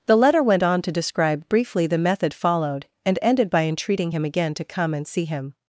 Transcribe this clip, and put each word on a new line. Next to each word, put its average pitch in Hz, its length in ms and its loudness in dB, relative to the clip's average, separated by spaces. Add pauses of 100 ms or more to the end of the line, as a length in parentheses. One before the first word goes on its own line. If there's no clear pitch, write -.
The 220 80 6
letter 285 260 4
went 202 220 4
on 180 200 2
to 180 100 -6
describe 156 580 -2
briefly 214 360 0
the 165 120 0
method 170 340 0
followed, 156 540 -2 (180)
and 190 160 0
ended 240 300 2
by 165 140 2
entreating 170 480 -2
him 156 140 -2
again 151 300 -2
to 160 100 -8
come 160 300 -4
and 147 120 -6
see 170 180 -4
him. 143 300 -8 (220)